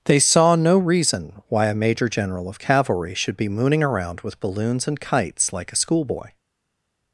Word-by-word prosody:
They 150 - +5
saw 165 +4 +6
no 170 +3 +4
reason 135 - 0
why 110 -2 +1
a 105 - -2
major 115 +3 0
general 95 -4 -5
of 100 - -14
cavalry 100 -12 0
should 95 - -3
be 110 - -3
mooning 135 +9 0
around 90 -11 -3
with - - -11
balloons 115 +7 -4
and 150 -1 -4
kites 120 - -1
like - - -9
a - - -17
schoolboy. 165 -4 -1
120 Hz, 175 wpm, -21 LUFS, 100-150 Hz, -, saw